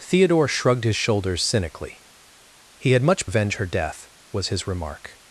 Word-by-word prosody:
Theodore 175 -5 +4
shrugged 125 -2 +1
his 110 -3 +1
shoulders 95 -7 0
cynically. 75 - -3 0.8
"He 130 - +1
had 130 0 +5
much 185 +6 +2
avenge 105 -3 -1
her 100 - -4
death," 90 - -5 0.2
was 95 -2 -3
his 100 0 -4
remark. 85 -6 -9
105 Hz, 160 wpm, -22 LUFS, 95-130 Hz, 0.8 s, had